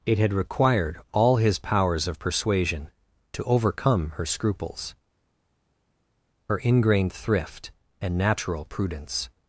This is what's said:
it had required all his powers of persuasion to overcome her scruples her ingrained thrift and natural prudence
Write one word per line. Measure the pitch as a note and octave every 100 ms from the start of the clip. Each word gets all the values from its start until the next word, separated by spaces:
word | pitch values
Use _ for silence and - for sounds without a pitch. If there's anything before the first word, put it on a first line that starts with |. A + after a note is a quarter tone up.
it | - G#2+
had | G#2+
required | G2 F2+ - C3 A#2 D#2 - -
all | G#2+ A#2+
his | B2+ A2 F#2+
powers | - G#2 F#2 E2 E2+
of | D#2+
persuasion | F2+ - A2 F#2+ E2+ E2 C#2+ _ _ _ _
to | -
overcome | - B2 A2 - C3+ G#2+ D#2
her | -
scruples | F2 - A2 G2 - - - - _ _ _ _ _ _ _ _ _ _ _ _ _ _ -
her | G#2
ingrained | A#2+ B2 A2 G2+ F#2
thrift | - - G2+ - - - _ _ _
and | F#2+ F2
natural | G2+ G#2+ - E2
prudence | D2+ - F#2+ D#2 C#2+ - - _